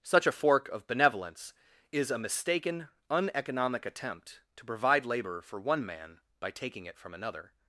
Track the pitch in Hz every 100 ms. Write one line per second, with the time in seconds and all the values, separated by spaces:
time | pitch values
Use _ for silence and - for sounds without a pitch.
0 | - 175 160 - 147 139 - 110 - 123
1 | 143 107 87 85 - _ _ _ _ 147
2 | 135 120 107 - - 175 170 170 156 _
3 | _ 165 196 143 139 127 127 123 101 -
4 | 131 85 - - _ - 113 113 127 143
5 | 123 120 95 87 - 101 110 156 104 80
6 | 80 82 _ _ 92 - 127 110 87 -
7 | 90 85 110 82 87 _